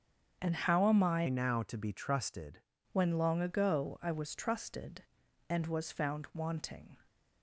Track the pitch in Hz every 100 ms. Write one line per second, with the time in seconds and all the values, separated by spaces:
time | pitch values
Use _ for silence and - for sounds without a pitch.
0 | _ _ _ _ 180 170 - 175 208 214
1 | 180 165 170 127 127 117 110 113 104 -
2 | - 139 - - 73 78 _ _ _ 190
3 | 180 165 165 170 180 202 196 151 139 -
4 | 175 156 147 - - 226 - - - 165
5 | - _ _ _ _ 170 165 160 160 -
6 | 147 147 147 160 160 165 - - - -
7 | _ _ _ _